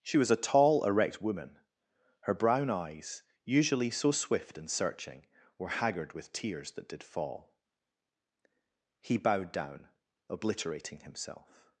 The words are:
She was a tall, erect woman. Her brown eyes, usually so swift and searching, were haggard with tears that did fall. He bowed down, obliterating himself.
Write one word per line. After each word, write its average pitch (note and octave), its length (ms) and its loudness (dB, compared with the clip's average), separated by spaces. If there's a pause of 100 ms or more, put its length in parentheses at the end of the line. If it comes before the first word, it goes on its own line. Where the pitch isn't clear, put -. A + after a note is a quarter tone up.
She - 160 0
was A#2+ 140 6
a A#2 40 10
tall, C#3+ 480 4
erect G2+ 380 2
woman. F#2 380 -6 (600)
Her G#2 120 0
brown A#2+ 360 4
eyes, D#2+ 540 -6 (200)
usually C3 460 2
so D3 220 2
swift - 460 -2
and D#2+ 120 -12
searching, - 560 -4 (320)
were F#2 120 -8
haggard F2 440 -2
with - 200 -12
tears D#2 380 -6
that - 160 -14
did D2+ 160 -12
fall. C#2 520 -8 (1400)
He - 180 -2
bowed G2 340 0
down, C#2+ 380 -8 (400)
obliterating E2 720 -6
himself. - 680 -16 (120)